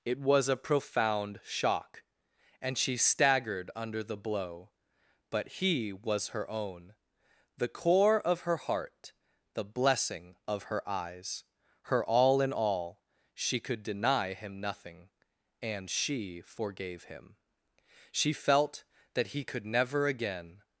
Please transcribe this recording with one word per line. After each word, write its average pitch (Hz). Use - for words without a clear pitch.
It 123
was 139
a 131
profound 107
shock, -
and 131
she 127
staggered 117
under 113
the 104
blow, 98
but 107
he 135
was 104
her 107
own, 98
the 123
core 196
of 175
her 170
heart, -
the 107
blessing 104
of 104
her -
eyes, 90
her 123
all 131
in 135
all, 95
she -
could 113
deny 104
him 98
nothing, 90
and 101
she 101
forgave 95
him. -
She -
felt 143
that 120
he 143
could 107
never 127
again 101